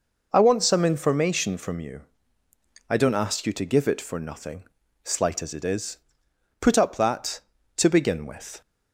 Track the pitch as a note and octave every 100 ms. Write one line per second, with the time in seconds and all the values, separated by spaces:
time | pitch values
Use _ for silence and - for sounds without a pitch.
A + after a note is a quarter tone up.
0 | _ _ _ G3 A3+ A#3 - F#3 E3+ D#3
1 | D3+ C#3+ E3+ F3 G#2 F2+ - E2+ D2+ C2+
2 | - _ _ _ _ _ _ _ _ A#2
3 | C3+ G#2 G#2 - A2+ - F2+ C3+ B2+ -
4 | - F2 D#2 D2+ - E2+ - _ _ _
5 | - - F2 E2 D#2+ D#2 F2 G2+ - -
6 | _ _ _ _ _ _ B3 A3+ F3 -
7 | A2 B2 - - _ _ _ - E3+ E3
8 | C#3 E2 D2 B1 - - _ _ _